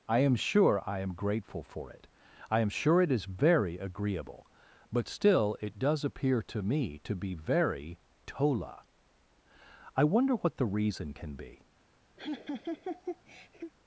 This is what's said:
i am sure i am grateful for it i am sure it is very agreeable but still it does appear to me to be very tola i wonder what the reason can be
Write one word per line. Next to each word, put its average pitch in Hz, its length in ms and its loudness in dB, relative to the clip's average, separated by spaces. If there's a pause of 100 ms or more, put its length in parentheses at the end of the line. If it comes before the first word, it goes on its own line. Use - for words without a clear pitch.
i 117 120 4
am 135 160 6
sure 127 500 4
i 98 140 -4
am 95 140 -2
grateful 101 500 -4
for 69 280 -12
it - 160 -20 (420)
i 113 120 2
am 110 80 2
sure 165 320 4
it 170 100 2
is 117 140 0
very 98 520 2
agreeable 92 680 -6 (440)
but 117 160 0
still 120 540 2
it 104 160 -8
does 139 260 0
appear 131 400 0
to 104 200 -6
me 101 400 -2
to 104 120 -2
be 92 200 -4
very 82 640 -2 (260)
tola 127 580 -2 (1120)
i 139 100 4
wonder 247 300 2
what - 220 -2
the 131 80 2
reason 104 480 -2
can 71 240 -8
be 65 300 -16 (2250)